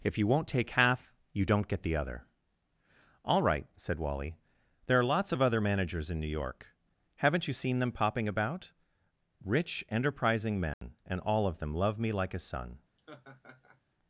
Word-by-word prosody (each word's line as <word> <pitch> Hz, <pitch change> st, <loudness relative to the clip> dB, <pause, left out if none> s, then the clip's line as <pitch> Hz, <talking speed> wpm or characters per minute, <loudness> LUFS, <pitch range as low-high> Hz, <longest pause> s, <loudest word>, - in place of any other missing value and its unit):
"If -, -, -1 dB
you 105 Hz, -2 st, +3 dB
won't 145 Hz, +7 st, +3 dB
take 125 Hz, -5 st, 0 dB
half, 125 Hz, 0 st, +4 dB, 0.2 s
you 100 Hz, -2 st, 0 dB
don't 105 Hz, -2 st, +3 dB
get 100 Hz, -, -4 dB
the 80 Hz, -, -1 dB
other." 65 Hz, -5 st, -5 dB, 1.0 s
"All -, -, +3 dB
right," -, -, +2 dB
said -, -, -4 dB
Wally. 75 Hz, +1 st, -5 dB, 0.5 s
"There 125 Hz, -1 st, +6 dB
are 125 Hz, +3 st, +3 dB
lots 195 Hz, +4 st, +1 dB
of -, -, 0 dB
other 120 Hz, -4 st, +4 dB
managers 90 Hz, -6 st, -1 dB
in 85 Hz, -3 st, -4 dB
New 75 Hz, 0 st, -4 dB
York. 70 Hz, -5 st, -7 dB, 0.4 s
Haven't 170 Hz, +4 st, +3 dB
you 140 Hz, -, -1 dB
seen 125 Hz, 0 st, 0 dB
them 125 Hz, -1 st, +1 dB
popping 110 Hz, +1 st, 0 dB
about? 110 Hz, -, -2 dB, 0.7 s
Rich, 150 Hz, -, 0 dB
enterprising 115 Hz, -3 st, +1 dB
men, 70 Hz, -8 st, -6 dB
and 90 Hz, -, -4 dB
all 105 Hz, +1 st, +2 dB
of 85 Hz, -4 st, -3 dB
them 75 Hz, -1 st, -5 dB
love 105 Hz, +5 st, 0 dB
me 115 Hz, -1 st, 0 dB
like 95 Hz, -3 st, -2 dB
a 95 Hz, -, -4 dB
son." 65 Hz, -4 st, -5 dB
105 Hz, 175 wpm, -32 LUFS, 80-125 Hz, 1.0 s, There